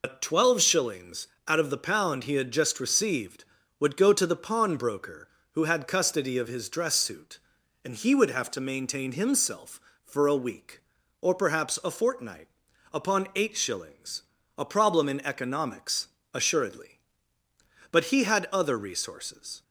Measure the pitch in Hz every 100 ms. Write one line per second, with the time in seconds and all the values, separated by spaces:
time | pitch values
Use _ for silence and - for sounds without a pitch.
0 | - - - 165 254 233 - 170 123 95
1 | 90 85 - _ - 156 147 139 - 214
2 | 185 135 123 143 127 127 147 - 127 -
3 | 220 147 98 - - _ _ _ 147 139
4 | 196 202 180 170 - 226 214 147 117 101
5 | - 82 - _ _ 160 156 165 - 185
6 | - 160 131 127 117 123 101 160 165 -
7 | - 85 - - _ _ _ _ 127 123
8 | 233 277 180 123 120 - 131 135 131 139
9 | 131 127 233 277 - 95 - - _ _
10 | - 139 143 143 123 - - - _ _
11 | _ _ 185 180 185 160 151 - 180 -
12 | 233 254 117 82 - _ _ _ _ 160
13 | 185 196 190 - 110 - - 98 80 -
14 | - - _ _ _ - 139 202 214 170
15 | 143 139 147 131 127 143 139 - - -
16 | - _ _ 127 - 160 110 - - _
17 | _ _ _ _ _ _ _ _ - 170
18 | 165 269 208 214 180 190 151 117 101 87
19 | - 78 - - - - _